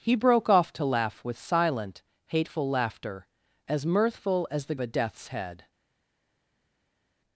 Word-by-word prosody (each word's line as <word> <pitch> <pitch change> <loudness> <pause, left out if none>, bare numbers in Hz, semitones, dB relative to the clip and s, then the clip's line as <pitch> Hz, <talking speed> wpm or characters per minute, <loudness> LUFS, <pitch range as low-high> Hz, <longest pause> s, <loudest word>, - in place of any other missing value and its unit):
He 235 +2 +4
broke 240 -1 +4
off 180 -4 +6
to 155 - -3
laugh 115 -5 -1
with 120 -1 -6
silent, 135 - -1 0.2
hateful 160 -2 -2
laughter, 110 -8 -3 0.4
as 150 0 -2
mirthful 195 -1 +1
as 145 0 -4
the 155 - -3
a 125 - -1
death's 115 -1 -4
head. 85 -2 -8
150 Hz, 130 wpm, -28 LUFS, 115-175 Hz, 0.4 s, off